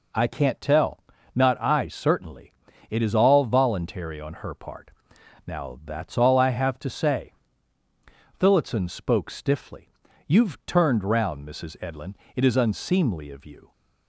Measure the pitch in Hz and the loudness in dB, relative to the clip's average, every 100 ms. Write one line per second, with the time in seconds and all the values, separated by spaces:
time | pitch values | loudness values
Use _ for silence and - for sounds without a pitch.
0 | _ 110 120 - 139 - - 151 110 - | _ -2 -2 0 0 0 2 2 2 -4
1 | _ _ _ 120 131 123 120 147 87 - | _ _ _ 2 2 2 0 0 -2 -2
2 | 147 170 78 71 - _ _ _ - 117 | -2 -2 -4 -16 -20 _ _ _ -6 -2
3 | 113 107 123 143 123 127 131 98 85 92 | 2 4 6 6 4 2 2 0 -4 -6
4 | 82 76 76 82 90 - - - - _ | -8 -8 -10 -10 -10 -10 -12 -14 -18 _
5 | _ - - - - 80 69 64 78 76 | _ -20 -20 -20 -10 -8 -8 -12 -10 -10
6 | 85 - 123 131 131 117 135 131 127 - | -6 2 4 4 2 0 -2 -4 -10 -2
7 | 151 120 - _ _ _ _ _ _ _ | -2 -2 -8 _ _ _ _ _ _ _
8 | _ _ _ _ 196 196 - 110 90 - | _ _ _ _ 2 2 0 -4 -4 -6
9 | - 113 - - - 139 - - _ _ | 0 0 0 -6 -2 -2 -4 -20 _ _
10 | _ _ - 180 226 - - 175 160 117 | _ _ 2 4 4 -2 -2 2 2 2
11 | 95 113 98 73 73 - 82 - 90 76 | 2 0 0 -4 -10 -10 -12 -10 -10 -8
12 | 82 - _ - 131 117 117 101 - 190 | -12 -12 _ 0 2 4 0 -2 0 0
13 | 147 82 71 69 78 71 - _ _ _ | 2 -2 -8 -14 -16 -20 -20 _ _ _